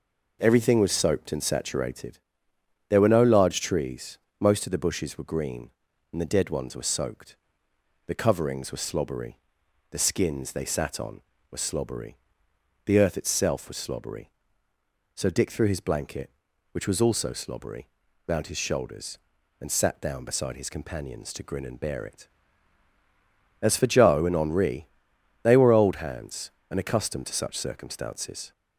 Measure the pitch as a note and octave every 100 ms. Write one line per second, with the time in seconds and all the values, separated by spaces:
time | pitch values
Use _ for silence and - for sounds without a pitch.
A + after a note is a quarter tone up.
0 | _ _ _ _ A2 A#2+ A2+ A#2 G2 -
1 | E2+ D2 - D2+ - C#2 - C2+ B1 B1+
2 | A#1 - _ _ _ _ _ _ _ G2+
3 | G#2 A2+ B2 G#2+ F#2 - - F2+ C2 B1+
4 | - - _ _ G#2 G#2 - F2 F2 -
5 | D2 - C#2+ D#2+ C#2+ B1 A#1 _ _ _
6 | _ E2 E2+ G2+ F2 D2+ B1+ B1 - -
7 | C2 A1 - _ _ _ _ _ _ _
8 | - E2+ A#2 F2+ D2 C2+ C2+ - - E2
9 | C#2 B1+ A#1 - _ _ _ _ _ -
10 | - - F2+ C#2 C2 - C2+ - D#2 -
11 | G#1+ G1+ _ _ _ - - D2+ C2+ B1
12 | A1 - _ _ _ _ _ _ - G2+
13 | G2 - - - F#2 C#2 - - - A#1+
14 | G#1+ G#1+ - _ _ _ _ _ _ _
15 | _ - G2 F2 G#2+ - G#2+ F#2 - D2+
16 | C#2 C#2 C2 _ _ _ _ - - F#2+
17 | A#2 G#2+ B1+ A#1+ - A#1 G#1+ A1+ - _
18 | _ _ - E2 C#2+ - - C#2+ B1+ G1+
19 | - - _ _ _ _ D2 - F#2 -
20 | D2+ C2 B1 - C2 C#2 C2+ D#2 - D#2
21 | C#2 A1+ G1+ - - C#2+ C2 B1+ D2+ C2+
22 | G#1 - - _ _ _ _ _ _ _
23 | _ _ _ _ _ _ A2 - B2+ B2+
24 | G#2+ D2 E2+ F2 D#2 E2+ E2+ C2 - _
25 | _ _ _ _ A#2 B2+ B2 A2 G2+ -
26 | D2+ A#1+ A1 - - _ _ F#2 - A2+
27 | - - B1+ - - - - A#1+ - -
28 | A1 - - - - _ _